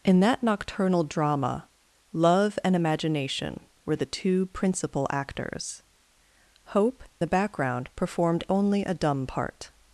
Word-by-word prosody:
In 190 -2 +7
that 240 +7 +4
nocturnal 195 -5 +1
drama 150 -4 -1 0.4
love 180 +6 +4
and 185 0 +4
imagination 155 -4 -1 0.2
were 155 - +1
the - - -3
two 190 -1 0
principal 180 -8 -1
actors; 140 -1 -6 0.8
hope, 225 +5 +1 0.2
the 170 - +1
background, 145 -9 0
performed 170 -2 0
only 200 +1 +3
a 185 - -2
dumb 145 -5 0
part. - - -6
175 Hz, 120 wpm, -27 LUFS, 150-195 Hz, 0.8 s, In